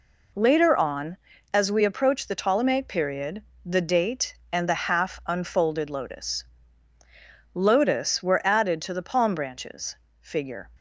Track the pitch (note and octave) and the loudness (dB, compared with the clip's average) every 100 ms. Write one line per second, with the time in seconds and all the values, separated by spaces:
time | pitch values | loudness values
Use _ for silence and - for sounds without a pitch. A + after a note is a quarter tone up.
0 | _ _ _ - A3+ D#4 E4+ - D#3 C#3+ | _ _ _ 0 4 6 6 4 2 -2
1 | D3+ F#3 _ - _ G#3 G3 G#3+ G#3 - | -6 -10 _ -20 _ 0 2 2 2 2
2 | C4 C#4 - G3 G3 G3 B3+ C4 C4 F#3 | 2 2 -4 -4 0 2 2 0 -2 -4
3 | C#3+ C#3 C#3+ G3+ - - F3 F#3 D#3+ F3 | -2 -4 -6 -8 -16 -16 -2 -2 2 2
4 | F#3 B3+ - - - F3 F3 E3 - F3 | 2 -4 -8 -8 -6 -2 0 -2 0 0
5 | F#3 - - F3+ F3 F#3+ D#3+ D#3 D3 C#3 | 0 -6 -6 -4 -2 0 0 0 -4 -6
6 | A#2+ - - - - _ _ _ _ _ | -8 -10 -8 -8 -10 _ _ _ _ _
7 | _ - - - _ F3 G3 B3+ B3+ B2+ | _ -20 -20 -20 _ 0 4 4 4 0
8 | - - F#3 F#3 F#3+ G#3+ G#3 D#3+ - F3+ | -2 -4 0 0 2 2 0 -2 -4 -8
9 | - B3+ A3+ E3 C#3 B2+ - - - - | -2 0 0 0 -6 -8 -16 -12 -12 -12
10 | _ _ - D#3+ C#3 A2 F2 - | _ _ -6 -6 -4 -10 -14 -20